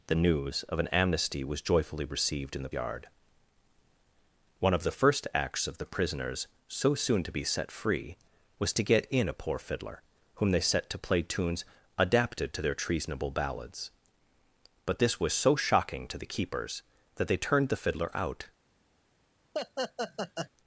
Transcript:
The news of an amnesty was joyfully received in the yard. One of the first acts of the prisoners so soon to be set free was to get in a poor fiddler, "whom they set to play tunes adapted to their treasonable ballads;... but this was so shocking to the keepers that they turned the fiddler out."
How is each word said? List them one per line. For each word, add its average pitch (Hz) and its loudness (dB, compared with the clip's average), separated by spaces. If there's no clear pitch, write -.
The 80 2
news 80 2
of 82 -2
an 82 0
amnesty 85 0
was 71 -4
joyfully 78 0
received 69 -4
in 69 -6
the 67 -8
yard. 60 -6
One 92 6
of 82 2
the 82 2
first - 2
acts - -2
of - -8
the - -6
prisoners 71 -2
so 143 2
soon 110 2
to - -8
be 73 -4
set - -2
free 85 -2
was - 0
to 113 0
get 110 4
in 120 2
a 67 -4
poor - -4
fiddler, - -8
"whom 101 2
they 87 4
set - 0
to - -6
play 90 2
tunes 87 -2
adapted 92 2
to - -6
their 71 0
treasonable 73 -2
ballads;... 65 -6
but 92 -2
this 117 4
was 80 2
so 139 4
shocking 71 2
to - -10
the - -8
keepers - -4
that 95 0
they 95 2
turned 143 2
the - 0
fiddler 82 -2
out." 90 -4